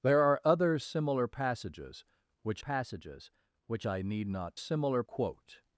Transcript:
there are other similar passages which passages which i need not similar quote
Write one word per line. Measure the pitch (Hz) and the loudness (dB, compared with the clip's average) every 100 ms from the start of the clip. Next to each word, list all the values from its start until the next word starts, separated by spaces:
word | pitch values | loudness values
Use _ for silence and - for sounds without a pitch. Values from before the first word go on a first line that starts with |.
there | 127 147 | 4 6
are | 143 139 | 6 4
other | 151 165 175 156 | 4 6 4 2
similar | - 160 147 135 120 | -2 -2 0 0 0
passages | - 131 120 98 76 67 67 _ _ _ _ | -2 -2 -2 -6 -10 -14 -16 _ _ _ _
which | 110 104 | -6 -6
passages | - 135 123 95 80 69 - _ _ _ - | -4 -4 -4 -10 -12 -16 -18 _ _ _ -8
which | 113 107 | -4 -2
i | 95 | -2
need | 98 107 101 | -2 -2 -2
not | 95 85 | -4 -6
similar | - - 156 143 123 117 | -10 -4 -2 0 0 -2
quote | - 104 - _ - _ | -4 -4 -4 _ -20 _